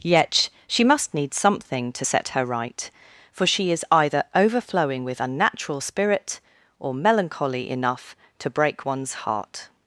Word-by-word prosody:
Yet 170 Hz, -1 st, +4 dB, 0.2 s
she 235 Hz, -, +3 dB
must 290 Hz, +4 st, +4 dB
need 145 Hz, -3 st, -3 dB
something 135 Hz, -11 st, 0 dB
to 135 Hz, -, -5 dB
set -, -, 0 dB
her 130 Hz, -2 st, -1 dB
right, 120 Hz, -1 st, -6 dB, 0.4 s
for 185 Hz, -, -1 dB
she 180 Hz, 0 st, +3 dB
is 165 Hz, -, -2 dB
either 150 Hz, -3 st, +4 dB
overflowing 185 Hz, -, +1 dB
with 125 Hz, 0 st, -7 dB
unnatural 140 Hz, +2 st, -1 dB
spirit 200 Hz, +4 st, -1 dB, 0.4 s
or 135 Hz, -, -5 dB
melancholy 145 Hz, -, 0 dB
enough 125 Hz, -1 st, -3 dB, 0.2 s
to -, -, -4 dB
break 150 Hz, -2 st, -1 dB
one's 135 Hz, -1 st, -4 dB
heart." 105 Hz, -3 st, -6 dB
145 Hz, 145 wpm, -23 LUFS, 130-185 Hz, 0.4 s, Yet